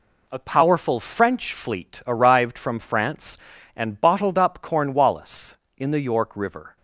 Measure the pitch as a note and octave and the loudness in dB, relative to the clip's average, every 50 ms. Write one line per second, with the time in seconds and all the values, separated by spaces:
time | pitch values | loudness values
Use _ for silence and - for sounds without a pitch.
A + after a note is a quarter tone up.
0 | _ _ _ _ _ _ C3 C3 _ - - D#3 E3 F3 F3+ D#3+ - - C3 A2+ | _ _ _ _ _ _ -14 -12 _ 0 4 4 6 6 4 2 2 -2 -2 -2
1 | - - - - A#3 A#3+ B3+ A#3 - - - - - B2+ A2 F#2 - _ - - | -4 -8 2 2 4 4 4 -2 -4 -8 -10 -8 -6 -6 -6 -6 -6 _ -18 -14
2 | - B2+ A#2+ A2+ B2 B2 B2+ B2+ B2 A#2+ - - - C3+ A#2 A2+ - - - A2 | -6 -4 0 4 6 6 8 6 4 0 -4 -8 -6 -6 -6 -6 -6 -2 0 0
3 | G#2 C3 D#3+ - - - - _ - - - - - _ _ - A#2 A2 G#2 - | 0 0 -4 -8 -14 -16 -16 _ -20 -20 -20 -20 -20 _ _ -6 -6 -6 -4 -2
4 | - E3 F3+ G3+ G3+ G3 E3+ F#3 F#3 E3+ - - - - E3 D#3 C#3+ C#3 C3 C#3+ | -2 -2 0 0 -2 -2 0 0 -2 -2 -2 -8 -10 -6 -4 -4 -4 -2 0 2
5 | C#3 A#2+ F2+ D#2 - - - - - - - _ _ _ _ _ C3+ C#3 D3+ D3+ | 2 2 0 -2 -12 -16 -16 -16 -16 -16 -20 _ _ _ _ _ -6 -4 -2 -2
6 | C#3 B2 A2+ A2+ A2 - - G2+ G2+ F#2+ - D#2+ D#2 - _ _ | -2 -2 -2 -2 -2 -2 -4 -6 -6 -6 -8 -12 -20 -20 _ _